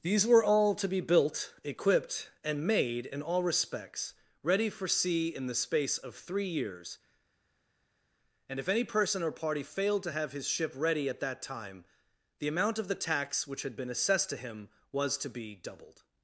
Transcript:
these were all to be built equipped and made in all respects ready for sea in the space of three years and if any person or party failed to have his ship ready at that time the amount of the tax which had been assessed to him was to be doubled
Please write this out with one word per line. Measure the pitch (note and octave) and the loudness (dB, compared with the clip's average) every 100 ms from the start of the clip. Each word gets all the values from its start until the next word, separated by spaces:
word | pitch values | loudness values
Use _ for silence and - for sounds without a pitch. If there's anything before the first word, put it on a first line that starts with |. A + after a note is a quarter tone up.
these | E3+ G#3 | 2 2
were | A3+ A#3 | 8 8
all | G#3 G#3+ G#3 | 8 6 4
to | G3 F#3+ | 2 0
be | F#3 | 0
built | D#3 E3+ D3 - - - | 6 6 6 -2 -10 -8
equipped | D3 B2+ G3 F3 - - - _ | -8 0 4 4 2 -8 -10 _
and | D3+ D3 | -4 -2
made | E3+ G#3+ B2 A#2+ | 2 2 2 -2
in | B2 C#3+ | -4 -6
all | C#3+ F3+ | 0 0
respects | F3+ - - A#2+ F#2+ - - - _ _ | 2 0 -2 -6 -8 -10 -10 -12 _ _
ready | D3+ G3 A3+ | 0 2 0
for | - F#3+ | -2 -2
sea | - F3+ E3+ E3 | 0 2 0 0
in | C#3 | -2
the | B2+ | -4
space | A#2 - D#3+ C#3 - | -4 0 0 0 -4
of | C3 | -6
three | - - G3 G3 | -12 -6 -4 -2
years | D#3+ A2 F2+ F2 - _ _ _ _ _ _ _ _ _ _ _ _ _ _ - | -2 -2 -6 -14 -16 _ _ _ _ _ _ _ _ _ _ _ _ _ _ -8
and | C3+ | -6
if | C3 | 0
any | G#3+ | 0
person | - G#3 F#3+ F#3+ | 2 2 2 2
or | E3 | -2
party | - D#3+ D3+ | 0 -2 -2
failed | C#3 - G3+ G#3 | -2 -2 0 0
to | F3 | -2
have | D3 D3 | -4 -4
his | C#3 B2 | -4 -4
ship | - D#3 | -2 -2
ready | C3 D#3+ D#3 C#3 | 0 0 2 0
at | B2 | -2
that | C#3 B2+ | -4 -6
time | - A#2 G#2 F#2+ - _ _ _ _ _ | -8 -8 -8 -12 -18 _ _ _ _ _
the | D3 | -2
amount | D#3+ G#3 A3 | 0 0 0
of | F#3 | -4
the | |
tax | F#3 - D3+ C#3+ - | -4 0 -2 -2 -4
which | C#3 C#3 | -4 -6
had | C3+ | -6
been | A2+ B2 | -6 -6
assessed | B2 - F#3+ - | -2 2 2 0
to | C#3 | -6
him | B2 G#2+ G2+ _ _ | -8 -10 -14 _ _
was | C#3 C#3+ - | -2 0 -2
to | C3 | -4
be | A#2 A2 | -6 -10
doubled | G2 - F2 D2+ - _ _ | -10 -12 -14 -20 -20 _ _